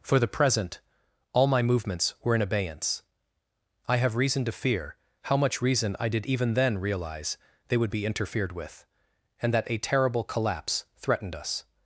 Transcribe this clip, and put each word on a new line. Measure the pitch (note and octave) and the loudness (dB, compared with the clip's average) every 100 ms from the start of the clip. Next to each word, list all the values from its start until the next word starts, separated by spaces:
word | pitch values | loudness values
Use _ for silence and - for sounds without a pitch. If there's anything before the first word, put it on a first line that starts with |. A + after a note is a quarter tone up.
For | - C3+ | 2 2
the | A#2 | 2
present | - C#3+ B2 F2+ - _ _ _ _ _ | 2 2 2 -2 -8 _ _ _ _ _
all | B2 C#3 | 2 4
my | B2+ | 4
movements | A#2+ B2 A2 F2 - - | 4 2 0 -2 -4 -2
were | A#2+ | 0
in | A#2 | 2
abeyance. | G2 G#2 F2+ D#2 - - _ _ _ _ _ _ _ _ - | 2 0 -2 -6 -6 -6 _ _ _ _ _ _ _ _ -2
I | B2 | 2
have | A2+ | 2
reason | A2 C3+ C#3 | 2 0 0
to | A#2 | -2
fear | - C3+ G2+ D2 - _ _ | -2 0 0 -4 -14 _ _
how | - C#3 | 0 2
much | C#3 - | 2 2
reason | C3 B2+ G#2+ G2 | 0 2 0 -2
I | A#2 | 0
did | A2 | 0
even | A2 B2+ A#2+ | 0 0 2
then | A2+ C3 G2+ | 2 2 0
realize | G2 F#2+ E2 D#2 D2+ - _ _ _ | -2 -2 -4 -6 -8 -8 _ _ _
they | A#2+ | 0
would | A2+ | 2
be | G#2+ | 0
interfered | G#2 - G#2 A2+ F#2+ | -2 -2 -2 -2 -2
with, | E2+ D#2 - _ _ _ _ _ _ | -4 -10 -14 _ _ _ _ _ _
and | A#2+ | 0
that | A2+ - | 0 0
a | A2+ | -4
terrible | - C3+ C3 A#2 | 0 2 2 0
collapse | A2 - A2 E2 - - - _ | -2 -2 0 -2 -4 -6 -8 _
threatened | - A#2 G2 | -2 0 -2
us. | D#2 - - - _ | -8 -8 -8 -10 _